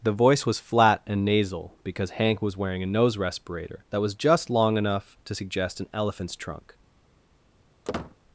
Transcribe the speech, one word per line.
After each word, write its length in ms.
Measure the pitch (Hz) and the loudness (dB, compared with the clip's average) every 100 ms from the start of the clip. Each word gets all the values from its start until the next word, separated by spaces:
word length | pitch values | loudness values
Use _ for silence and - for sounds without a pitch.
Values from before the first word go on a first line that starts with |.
The 80 | 113 | 0
voice 360 | 104 120 139 117 | 4 4 4 0
was 100 | 110 | -4
flat 460 | - 117 110 104 | 0 6 6 4
and 180 | - 101 | -2 0
nasal 520 | 101 104 98 87 87 - | 2 2 0 -6 -12 -12
because 280 | 95 90 95 | -10 -6 -6
Hank 300 | - 110 107 | 0 0 0
was 160 | 104 92 | -4 -4
wearing 240 | 98 92 | -4 -2
a 60 | 92 | -2
nose 300 | 107 120 104 | 2 2 2
respirator 680 | 90 - - 85 82 - _ | -4 -6 -10 -10 -10 -14 _
that 100 | 104 | -2
was 140 | 104 | -2
just 340 | 101 147 165 - | 0 2 2 2
long 260 | 117 110 | 2 4
enough 400 | 110 104 101 - _ | 2 0 -2 -6 _
to 100 | - | -12
suggest 480 | 104 98 95 92 - | -10 -6 -4 -4 -6
an 60 | 98 | -8
elephant's 440 | 107 104 - 90 - | -4 -4 -4 -10 -8
trunk. 380 | - 80 - _ _ _ _ _ _ _ _ _ _ _ - - - _ _ | -10 -12 -16 _ _ _ _ _ _ _ _ _ _ _ -8 -8 -10 _ _